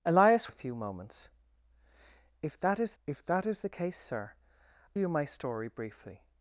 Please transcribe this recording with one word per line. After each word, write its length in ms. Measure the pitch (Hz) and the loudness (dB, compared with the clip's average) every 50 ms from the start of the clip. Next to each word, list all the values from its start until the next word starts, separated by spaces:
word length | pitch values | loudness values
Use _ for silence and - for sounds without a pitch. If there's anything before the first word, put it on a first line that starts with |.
| _ | _
Elias 480 | 170 170 185 196 214 233 226 - | 6 6 8 8 8 8 6 2
a 60 | - | -4
few 240 | - - - 127 120 | -8 -10 -8 -8 -6
moments. 540 | 117 110 101 95 90 95 110 - - - - _ _ _ _ _ _ _ _ _ _ _ _ _ - - - - - _ _ _ _ | -6 -6 -8 -8 -8 -12 -12 -12 -14 -14 -16 _ _ _ _ _ _ _ _ _ _ _ _ _ -20 -20 -20 -20 -20 _ _ _ _
"If 200 | - 151 - _ | -8 -8 -6 _
that 180 | - 185 202 | 0 0 2
is 160 | 214 233 220 - _ _ | 2 -2 -4 -4 _ _
if 220 | - 143 - _ | -8 -8 -8 _
that 200 | - 170 185 190 | 0 0 0 0
is 160 | 220 208 - | -2 -4 -4
the 80 | - 190 | -6 -8
case, 300 | - - 175 180 175 - | -4 -4 -4 -4 -4 -4
sir, 360 | - - 127 110 101 104 - _ _ _ _ _ _ _ _ _ - _ _ | -6 -4 -4 -6 -8 -10 -14 _ _ _ _ _ _ _ _ _ -20 _ _
you 140 | 202 196 175 | 0 0 2
my 180 | 170 151 143 | 2 0 0
story 420 | 139 - - - 131 117 110 113 117 | -2 -4 -6 -4 -4 -4 -4 -6 -8
briefly." 540 | _ - 113 107 98 - - 101 92 - _ _ _ _ | _ -8 -10 -10 -10 -14 -18 -18 -20 -20 _ _ _ _